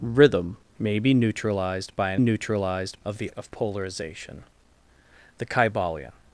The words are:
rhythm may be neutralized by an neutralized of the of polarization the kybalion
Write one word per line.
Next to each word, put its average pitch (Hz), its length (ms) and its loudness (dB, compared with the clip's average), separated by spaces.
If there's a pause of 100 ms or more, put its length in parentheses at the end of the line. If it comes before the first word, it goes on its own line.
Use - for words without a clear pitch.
rhythm 117 560 4 (220)
may 107 200 0
be 131 140 4
neutralized 101 800 0
by 95 160 0
an 95 100 0
neutralized 101 880 -2
of 107 140 -8
the 107 180 -8
of - 140 -14
polarization 95 920 -8 (960)
the 123 60 -8
kybalion 90 680 -2 (200)